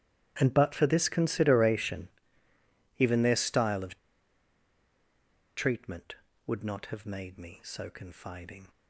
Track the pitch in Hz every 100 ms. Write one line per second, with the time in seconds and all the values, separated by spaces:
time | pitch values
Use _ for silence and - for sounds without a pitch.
0 | _ _ _ - 135 143 147 - 147 165
1 | - - 165 - 147 123 113 110 - 87
2 | 87 _ _ _ _ _ _ _ _ _
3 | 123 117 120 117 - 135 110 101 92 -
4 | _ _ _ _ _ _ _ _ _ _
5 | _ _ _ _ _ - 135 117 - 87
6 | - - _ _ - 107 107 98 - 110
7 | 104 98 92 95 85 - - - 92 -
8 | 92 - 95 90 87 98 95 _